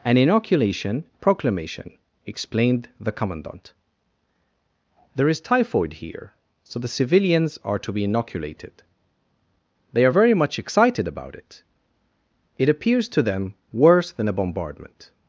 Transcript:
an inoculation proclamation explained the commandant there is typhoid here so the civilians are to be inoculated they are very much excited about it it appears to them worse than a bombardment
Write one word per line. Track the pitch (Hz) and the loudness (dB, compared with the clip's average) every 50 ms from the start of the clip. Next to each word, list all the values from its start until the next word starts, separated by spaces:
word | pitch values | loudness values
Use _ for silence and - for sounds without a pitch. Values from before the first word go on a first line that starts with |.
| _ | _
an | 117 120 | 4 4
inoculation | 127 131 151 202 220 220 - 196 151 120 101 92 - - 98 107 143 - _ _ _ | 4 6 4 4 2 2 2 2 2 2 0 0 -2 -4 -4 -4 -6 -8 _ _ _
proclamation | - 196 196 - - 127 101 87 80 80 - - - - - _ _ _ _ _ _ | 0 0 0 2 0 -2 -2 -2 -6 -10 -12 -14 -16 -18 -20 _ _ _ _ _ _
explained | - - - - _ - 110 117 123 127 123 120 - _ _ | -14 -12 -12 -12 _ 0 0 2 2 2 0 -4 -10 _ _
the | - 110 | -8 -8
commandant | - - 113 98 87 78 73 73 - - _ - _ _ _ _ _ _ _ _ _ _ _ _ _ _ _ _ _ _ _ _ _ _ _ _ _ _ _ _ _ | -4 -4 -6 -6 -6 -8 -10 -14 -16 -16 _ -20 _ _ _ _ _ _ _ _ _ _ _ _ _ _ _ _ _ _ _ _ _ _ _ _ _ _ _ _ _
there | 127 135 151 | 0 0 0
is | 160 - | 0 -2
typhoid | - - 240 254 233 - - 104 87 76 78 | 0 0 2 2 2 2 0 -2 -2 -2 -6
here | - 85 82 - - - - _ _ _ _ _ _ _ | -12 -14 -14 -12 -14 -16 -18 _ _ _ _ _ _ _
so | _ - 127 | _ -10 -8
the | 123 | -8
civilians | 120 - - 127 123 160 196 196 185 170 165 165 151 - - _ | -6 -2 -4 0 2 4 2 4 4 2 2 2 0 -4 -8 _
are | 104 104 | -4 -4
to | 101 - - | -4 -4 -4
be | 98 104 101 | -4 -2 -2
inoculated | 101 104 117 117 - - 87 78 76 80 - - - _ _ _ _ _ _ _ _ _ _ _ _ _ _ _ _ _ _ _ _ _ _ _ _ - | 0 0 -2 -2 -4 -8 -8 -8 -8 -10 -12 -18 -20 _ _ _ _ _ _ _ _ _ _ _ _ _ _ _ _ _ _ _ _ _ _ _ _ 0
they | 117 123 | 2 4
are | 131 | 4
very | 131 185 220 240 226 | 4 4 4 4 4
much | 180 151 139 - | 4 2 0 -2
excited | - 98 - - 202 226 247 240 - 95 | -10 -10 0 2 4 4 4 2 -2 -4
about | 85 73 - 65 67 - | -4 -6 -10 -14 -14 -16
it | - _ _ - - _ _ _ _ _ _ _ _ _ _ _ _ _ _ _ _ _ _ _ | -18 _ _ -20 -20 _ _ _ _ _ _ _ _ _ _ _ _ _ _ _ _ _ _ _
it | - 131 143 | 0 0 0
appears | 151 151 - 226 247 254 220 - | 0 0 0 0 0 0 0 0
to | - 160 | 0 0
them | 123 107 95 95 98 95 - _ _ _ - | 0 0 -2 -2 -4 -6 -8 _ _ _ 0
worse | 113 139 165 175 180 170 - | 4 6 6 6 4 2 -2
than | - - 107 104 | -6 -4 -2 -2
a | 95 | 0
bombardment | 98 95 92 82 90 85 76 71 - - - _ _ - _ _ _ _ | -2 -4 -2 -4 -6 -8 -8 -10 -14 -18 -20 _ _ -20 _ _ _ _